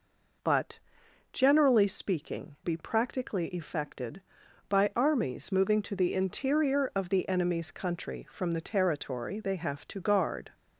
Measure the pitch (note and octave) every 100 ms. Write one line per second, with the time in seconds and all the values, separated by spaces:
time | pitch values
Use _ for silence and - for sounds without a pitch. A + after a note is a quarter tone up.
0 | _ _ _ _ - C#3 - - _ _
1 | - _ _ - C4 D4 C#4+ A#3 G3+ -
2 | - E3+ - A2 - C#3+ - E3 - A3
3 | B3+ C4 - G3 E3 F3+ - E3+ D3 -
4 | A#2+ E3+ _ _ - _ _ G3 G3+ -
5 | C#4+ C#4+ C#3+ C#3 - F#3+ G3 G#3+ - F#3+
6 | F3+ F#3+ F#3+ - C4 D4+ C#4+ C#4 C#4 G3
7 | F#3 F#3+ - F#3 F3 E3+ E3 - F3+ F3
8 | - B2+ B2 - F3 E3 - G3+ F#3 D3
9 | - B2 A#2 G#3+ G3 F#3 D#3+ C#3+ - G3+
10 | F#3 G3+ C#3 B1 - _ _